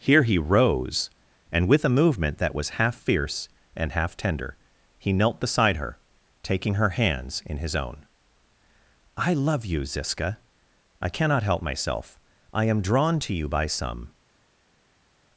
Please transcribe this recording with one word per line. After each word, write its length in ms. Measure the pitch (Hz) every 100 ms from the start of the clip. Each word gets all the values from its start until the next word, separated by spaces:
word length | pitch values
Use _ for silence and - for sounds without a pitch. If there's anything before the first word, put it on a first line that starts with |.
Here 200 | - 147
he 160 | 117 92
rose, 720 | 76 101 123 67 64 - - _ _ _ _
and 160 | 85 90
with 180 | 147
a 140 | 139 127
movement 400 | 165 113 76 78
that 160 | 82
was 240 | 69 73 -
half 140 | 117
fierce 540 | - - 90 69 - - _ _
and 160 | - 82
half 260 | 85 85 -
tender, 400 | 101 76 62 - _ _ _ _
he 160 | 101
knelt 260 | 95 110 -
beside 380 | 123 - 110 82
her, 220 | 64 - _ _ _ _
taking 340 | - 95 107 101
her 140 | 107
hands 520 | - 107 65 65 -
in 140 | - 73
his 180 | 80 78
own. 300 | 62 71 - _ _ _ _ _ _ _ _ _ _ -
"I 160 | 170
love 320 | 156 143 147 110
you, 180 | 78
Ziska! 540 | 67 71 69 - 85 107 _ _ _ _ _ _
I 80 | 90
cannot 320 | - 156 139
help 200 | 101 85
myself. 560 | 80 65 - 57 - - _ _ _
I 100 | 110
am 160 | 110 107
drawn 400 | 92 123 156 165
to 140 | -
you 120 | 87 73
by 160 | 76 78
some 480 | - 64 58 58 _ _ _ _ _ _ _ _ _ _ _ _